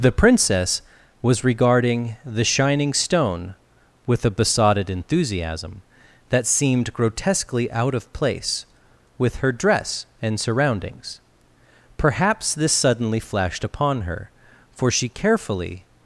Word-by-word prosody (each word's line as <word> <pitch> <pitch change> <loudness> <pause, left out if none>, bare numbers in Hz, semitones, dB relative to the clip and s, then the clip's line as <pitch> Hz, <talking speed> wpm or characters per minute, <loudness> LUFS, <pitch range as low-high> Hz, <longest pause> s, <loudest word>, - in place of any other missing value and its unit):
The 130 0 +6
princess 110 - +4 0.4
was 120 -2 +2
regarding 120 -2 +2
the 120 -2 -2
shining 140 +4 +2
stone 100 - 0 0.5
with 120 -1 0
a 120 - +3
besotted 105 -1 +2
enthusiasm 90 - -4 0.5
that 125 -2 +1
seemed 125 -4 +2
grotesquely 120 - -1
out 120 +3 -1
of 120 -5 -6
place - - -3 0.5
with 120 -2 0
her 130 - +1
dress 120 - 0
and 110 -1 -3
surroundings. 115 -1 -2 0.8
Perhaps 215 +4 +1
this 155 +1 +2
suddenly 115 -4 +2
flashed 100 -5 -4
upon 140 +3 -2
her, 80 - -9 0.4
for 130 - 0
she 125 - +1
carefully 105 - -2
120 Hz, 115 wpm, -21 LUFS, 105-135 Hz, 0.8 s, The